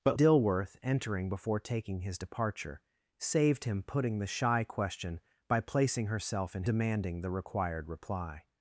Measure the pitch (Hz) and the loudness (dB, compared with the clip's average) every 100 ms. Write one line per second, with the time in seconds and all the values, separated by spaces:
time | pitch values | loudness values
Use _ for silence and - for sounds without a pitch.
0 | 139 131 156 156 107 92 98 - 123 135 | 4 6 8 8 6 2 0 -6 -2 0
1 | 117 98 95 95 113 104 - 117 104 95 | 0 -2 -2 -4 -2 -2 -2 -4 -4 -6
2 | 98 90 95 - 110 - 76 71 _ _ | -4 -6 -8 -4 -4 -4 -12 -12 _ _
3 | _ _ - 160 151 139 120 98 - 139 | _ _ -2 2 4 2 -2 -4 -2 -2
4 | 127 107 101 - 120 117 110 - 98 - | -2 -2 -4 0 2 2 0 -2 -4 -4
5 | 90 85 _ _ _ 117 - 139 135 - | -8 -8 _ _ _ -2 0 0 2 0
6 | 104 107 - 104 92 98 92 110 113 107 | -2 -4 -4 -4 -4 -2 0 0 0 0
7 | 92 85 90 92 - 104 87 82 78 80 | -2 -4 -4 -4 -4 -4 -2 -4 -8 -10
8 | - 95 85 78 _ _ | -6 -6 -6 -10 _ _